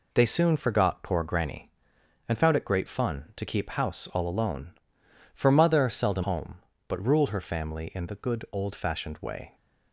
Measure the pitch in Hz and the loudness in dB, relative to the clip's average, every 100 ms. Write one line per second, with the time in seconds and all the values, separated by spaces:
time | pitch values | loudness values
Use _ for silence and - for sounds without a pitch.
0 | _ - 120 - 170 160 123 104 92 - | _ 2 4 4 4 2 2 2 2 0
1 | - 87 80 85 78 - - _ _ _ | -2 -2 0 -2 -2 -6 -16 _ _ _
2 | _ _ - 117 160 147 - 95 - - | _ _ -4 2 4 2 2 -2 0 -2
3 | 117 71 73 - 95 107 - - 120 - | -2 -4 -10 -10 -4 -4 -4 -4 -4 -4
4 | - 98 87 95 110 69 80 _ _ _ | -4 -4 -2 -2 -2 -4 -10 _ _ _
5 | _ _ - - 135 143 165 156 127 - | _ _ -20 2 4 6 6 4 2 2
6 | 110 92 92 85 - 87 _ _ _ 90 | 0 0 0 -2 -6 -16 _ _ _ -4
7 | 104 151 139 98 - 85 78 80 80 92 | 2 2 2 -2 -4 -4 -4 -6 -6 -6
8 | 87 104 123 117 - 101 101 - 87 78 | -6 -6 -4 -4 -4 -4 -4 -4 -4 -4
9 | 78 78 58 52 - _ _ _ _ | -8 -8 -8 -8 -12 _ _ _ _